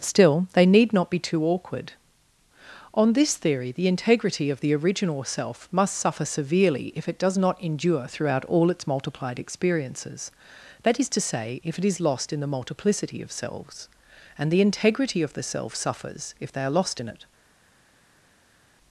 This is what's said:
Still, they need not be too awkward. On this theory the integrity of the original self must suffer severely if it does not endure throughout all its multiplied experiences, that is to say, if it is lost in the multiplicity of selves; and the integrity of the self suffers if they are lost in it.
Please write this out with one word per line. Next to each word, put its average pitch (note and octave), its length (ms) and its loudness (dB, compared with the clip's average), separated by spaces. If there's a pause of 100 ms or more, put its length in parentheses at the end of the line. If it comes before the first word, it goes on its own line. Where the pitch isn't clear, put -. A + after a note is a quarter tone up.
Still, F3 500 6
they F3+ 120 6
need G#3+ 280 6
not F3+ 160 2
be F3+ 100 -2
too D#3 260 -2
awkward. E3 480 -4 (1000)
On A3 200 4
this D4 240 2
theory B2+ 340 0
the F3 160 -2
integrity F#3 640 2
of C#3 100 -4
the D3 160 2
original D#3+ 480 0
self - 480 -8
must F#3+ 240 2
suffer D#3+ 300 -2
severely D3 720 0
if - 120 -6
it E3+ 100 -6
does F#3 200 0
not F#3 240 0
endure D#3 460 0
throughout C#3 380 -2
all E3+ 240 4
its F3 160 -4
multiplied C3+ 540 -6
experiences, C#3+ 880 -6 (540)
that A#3 160 2
is C4+ 100 0
to G#3 120 0
say, A#2+ 420 -6
if E3 160 -6
it F3 60 -2
is F3+ 160 0
lost D3 320 0
in D3 80 -4
the C#3 60 -4
multiplicity C#3+ 760 -4
of - 100 -14
selves; - 560 -12 (500)
and D3+ 140 -2
the F3+ 100 4
integrity G#3+ 600 2
of D3+ 120 -4
the C3+ 100 -8
self B2+ 340 -8
suffers - 640 -8
if C3+ 120 -10
they C3+ 120 -6
are C3+ 60 -2
lost F3 300 -2
in A#2+ 100 -8
it. - 200 -14 (1600)